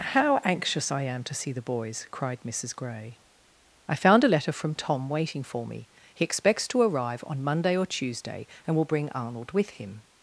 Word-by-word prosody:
"How 275 +1 +4
anxious 170 -4 +1
I 140 - -1
am 125 -2 -4
to 145 - -7
see 140 0 -3
the 130 - -6
boys," 115 -2 -5
cried 125 -3 -5
Missus 120 +1 -4
Gray. 115 -2 -10 0.7
"I 160 - -1
found 205 - +8
a 280 - +7
letter 155 +1 +2
from 155 +1 -3
Tom 140 -3 -2
waiting 150 -2 -2
for 120 -2 -7
me. 115 - -12 0.2
He - - -1
expects 205 +5 +3
to 250 -1 +4
arrive 120 - 0
on 145 -4 -5
Monday 170 +6 +2
or 185 0 +1
Tuesday, 125 - -5 0.2
and 160 -1 0
will 160 - +4
bring 150 -2 -1
Arnold 120 -1 -7
with 205 +1 +1
him." 105 +2 -14
140 Hz, 200 wpm, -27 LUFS, 120-165 Hz, 0.7 s, found